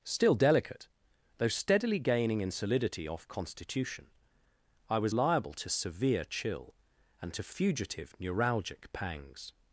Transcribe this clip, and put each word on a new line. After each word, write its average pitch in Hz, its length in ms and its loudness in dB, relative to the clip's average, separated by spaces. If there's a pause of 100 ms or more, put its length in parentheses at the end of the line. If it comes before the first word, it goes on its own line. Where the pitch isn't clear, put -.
Still 214 320 4
'delicate', 135 520 4 (500)
though 117 100 2
steadily 202 520 2
gaining 120 420 2
in 95 100 0
solidity 104 560 -2
off 80 200 -8
constitution, - 800 -6 (800)
I 110 100 2
was 107 160 2
liable 127 400 2
to - 160 -10
severe 92 560 0
chill 73 480 -6 (480)
and 87 120 -8
to - 100 -8
fugitive 127 760 -4
neuralgic 101 760 -2
pangs. 76 600 -10 (200)